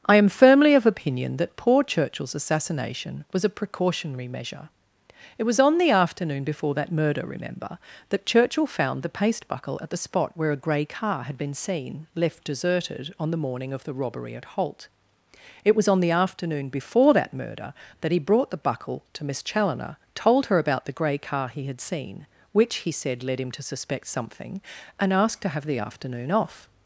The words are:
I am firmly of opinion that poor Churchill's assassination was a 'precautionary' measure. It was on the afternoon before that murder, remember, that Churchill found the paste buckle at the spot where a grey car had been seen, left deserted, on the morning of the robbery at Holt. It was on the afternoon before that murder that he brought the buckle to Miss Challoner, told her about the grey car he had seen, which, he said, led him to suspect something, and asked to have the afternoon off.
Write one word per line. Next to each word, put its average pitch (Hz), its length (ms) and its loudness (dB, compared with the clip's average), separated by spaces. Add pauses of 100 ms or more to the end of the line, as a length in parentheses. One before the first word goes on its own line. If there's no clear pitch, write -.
I 208 100 6
am 208 140 8
firmly 277 440 8
of 240 140 6
opinion 131 500 -2
that 165 200 -4
poor 262 260 4
Churchill's 143 500 -2
assassination 143 1000 -4
was 185 120 0
a 208 40 2
'precautionary' 165 760 -4
measure. 127 420 -10 (680)
It 226 60 -2
was 220 160 2
on 294 180 6
the 349 140 4
afternoon 165 520 2
before 147 300 -2
that 147 180 -4
murder, 156 340 0
remember, - 520 -10 (320)
that - 160 -4
Churchill 240 400 4
found 131 380 -2
the 170 60 -6
paste - 380 -2
buckle - 340 -6
at 160 100 -12
the 180 60 -6
spot - 380 -2
where 156 160 0
a 147 60 -2
grey 151 280 -2
car 170 380 -6
had 131 140 -8
been 143 160 -6
seen, 147 640 -8
left 165 280 -2
deserted, 156 760 -4
on 156 100 -2
the 165 80 -2
morning 131 360 -4
of 135 100 -8
the 147 100 -8
robbery 120 420 -6
at 123 100 -14
Holt. - 420 -6 (760)
It 214 120 6
was 214 120 4
on 196 120 4
the 175 120 2
afternoon 165 580 0
before 240 440 4
that 175 200 2
murder 117 400 -10 (280)
that 160 100 0
he 175 80 2
brought 208 300 2
the - 80 -8
buckle 127 560 -4
to - 100 -10
Miss 143 200 -6
Challoner, 170 540 -2 (180)
told 254 320 4
her 190 100 4
about 143 280 0
the 143 60 -8
grey 143 280 -2
car 135 280 -4
he 135 180 -10
had 127 160 -8
seen, 147 440 -8 (280)
which, 226 240 4
he - 140 -4
said, 127 320 -4
led 131 160 -4
him 127 120 -6
to 135 120 -14
suspect - 440 -8
something, - 540 -8 (380)
and 190 140 2
asked 208 300 0
to 190 60 -2
have 147 180 -6
the 139 120 -2
afternoon 120 520 -6
off. - 360 -2 (180)